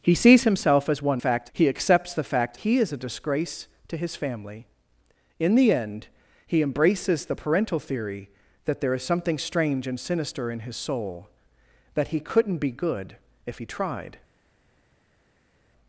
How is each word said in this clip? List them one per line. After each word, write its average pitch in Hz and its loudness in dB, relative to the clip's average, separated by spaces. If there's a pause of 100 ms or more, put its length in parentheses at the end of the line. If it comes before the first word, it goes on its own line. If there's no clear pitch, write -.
He 175 4
sees 240 8
himself 156 2
as 143 0
one 139 -2
fact; 123 -2
he 160 2
accepts 175 2
the 147 -4
fact 120 -2
he 233 0
is 208 0
a 139 -6
disgrace 143 -6 (200)
to 165 -6
his 165 -6
family; 110 -8 (720)
in 180 4
the 254 6
end, 110 -4 (380)
he 160 2
embraces 151 2
the 135 -4
parental 170 0
theory 104 -6 (360)
that 143 -2
there 131 0
is 131 -4
something 170 0
strange 139 -2
and 127 -6
sinister 147 -4
in 117 -6
his 113 -12
soul, 101 -6 (640)
that 147 0
he 156 -4
couldn't 208 0
be 139 -2
good 110 -6 (300)
if - -10
he 117 -10
tried. 110 -8 (1700)